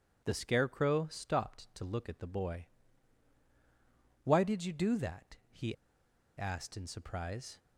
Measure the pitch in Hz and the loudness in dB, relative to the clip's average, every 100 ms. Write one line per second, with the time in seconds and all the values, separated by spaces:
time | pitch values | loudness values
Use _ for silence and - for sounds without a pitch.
0 | _ _ - 92 - 120 131 - 143 151 | _ _ -2 -2 2 4 4 2 4 4
1 | 156 - - 147 - - - - 90 113 | 0 -6 0 0 0 -10 -20 -8 -4 -4
2 | - 101 87 98 92 85 85 _ _ _ | -4 -8 -4 -2 -2 -4 -10 _ _ _
3 | _ _ _ _ _ _ _ _ _ _ | _ _ _ _ _ _ _ _ _ _
4 | _ _ 131 156 190 214 175 151 196 233 | _ _ 4 6 6 0 -2 0 2 2
5 | 110 85 _ - _ - 117 - _ _ | 0 -6 _ -20 _ -6 -6 -6 _ _
6 | _ _ _ - 98 87 - 104 87 - | _ _ _ -6 -2 -2 -6 -8 -8 -8
7 | - 90 85 107 - - _ | -6 -4 -4 -6 -8 -16 _